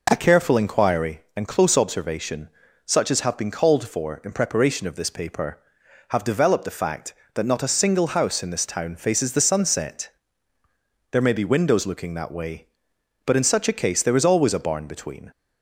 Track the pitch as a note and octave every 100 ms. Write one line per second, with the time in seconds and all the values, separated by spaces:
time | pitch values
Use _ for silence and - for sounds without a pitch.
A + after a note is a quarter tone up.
0 | - - - F3 - A#2+ G#2 - G2+ E2+
1 | D#2+ D#2 _ - G#2 - F#3 - G#2 -
2 | E2 D#2+ - D2+ D#2 _ _ _ - D#3
3 | A2+ C3+ B2+ - G#2 - E3 C#3+ A2 F2+
4 | D#2 D2+ G#2 - A#2+ A2+ C#3 - F#2 D#2
5 | E2 - E2 - D2+ - _ _ _ -
6 | _ A#2+ B2 G#2+ D#3+ - - - E2 D#2
7 | - _ _ - A2+ B2 C3+ - G3 F#3
8 | E3+ F3 A#2 - F2+ E2+ - - E2+ E2+
9 | A2 A2 C3 D3 - G3 F#3+ - D2 -
10 | - _ _ _ _ _ _ _ _ _
11 | _ B2+ B2+ A2 F#2+ C#3+ E3+ G#2+ F#2+ F2+
12 | F2 E2 D#2+ E2+ E2 D#2+ _ _ _ _
13 | _ _ - C3 C3 A3 - G#3+ G2+ F2
14 | - B2+ E3+ F3+ C3 F#2 E2 D#2 D2+ D#2
15 | - C2+ - _ _ _